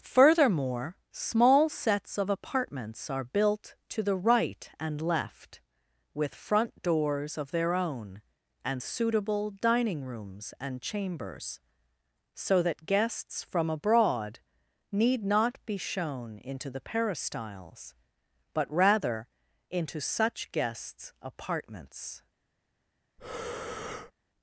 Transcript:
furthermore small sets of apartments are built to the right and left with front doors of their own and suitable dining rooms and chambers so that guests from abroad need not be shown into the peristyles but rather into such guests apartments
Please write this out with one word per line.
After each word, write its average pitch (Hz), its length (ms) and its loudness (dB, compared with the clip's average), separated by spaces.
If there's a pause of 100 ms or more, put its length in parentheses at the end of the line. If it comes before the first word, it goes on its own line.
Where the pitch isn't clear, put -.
furthermore 185 960 6 (140)
small 269 580 4
sets - 480 -2
of 196 120 -2
apartments 139 800 -4
are 135 140 -2
built 208 520 0 (140)
to - 120 -4
the 196 140 2
right 190 540 2 (100)
and 156 200 -2
left - 640 -4 (540)
with 147 180 -2
front - 480 0
doors 151 560 0
of 143 140 -6
their 170 240 0
own 120 460 -4 (420)
and 131 180 -2
suitable 208 720 -2
dining 226 540 0
rooms 107 540 -10
and 127 220 -4
chambers 170 760 -6 (760)
so 185 260 2
that 160 240 -2
guests - 580 -2
from 165 260 0
abroad 156 720 2 (520)
need 233 320 2
not 214 420 2
be 208 120 -4
shown 131 640 -4
into 135 300 -6
the 127 120 -6
peristyles 117 1120 -6 (580)
but 151 180 0
rather 160 580 2 (420)
into 165 300 -4
such - 500 -2
guests - 680 -4
apartments - 1040 -8 (2250)